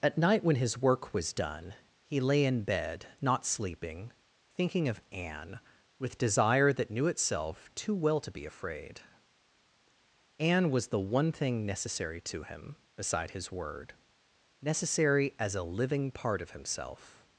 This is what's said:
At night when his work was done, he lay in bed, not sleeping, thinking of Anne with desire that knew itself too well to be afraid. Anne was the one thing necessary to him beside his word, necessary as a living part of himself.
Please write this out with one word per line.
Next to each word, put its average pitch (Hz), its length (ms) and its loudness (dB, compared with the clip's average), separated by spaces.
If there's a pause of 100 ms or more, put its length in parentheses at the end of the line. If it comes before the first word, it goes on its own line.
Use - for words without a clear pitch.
At 147 140 2
night 180 260 4
when 165 120 6
his 120 260 0
work 127 320 4
was 87 180 -2
done, 82 440 -6 (280)
he 143 160 -2
lay 139 240 2
in 131 200 2
bed, 82 420 -2 (160)
not 131 240 2
sleeping, 87 680 -6 (380)
thinking 180 380 0
of 113 120 -2 (120)
Anne 85 480 -10 (400)
with 127 180 -6
desire 127 560 6
that 127 160 0
knew 117 160 0
itself 80 720 -2
too - 180 -2
well 156 280 2
to - 100 -10
be 73 160 -10
afraid. 78 560 -10 (1400)
Anne 170 320 4
was 127 160 2
the 107 120 2
one 131 340 2
thing 120 320 0
necessary 85 560 -4
to 76 220 -8
him 80 340 -14 (180)
beside 85 360 -4
his 92 200 -10
word, 76 400 -8 (720)
necessary 143 760 2
as 101 160 -2
a 92 100 -2
living 131 480 0
part 101 300 -2
of - 100 -12
himself. - 760 -10 (120)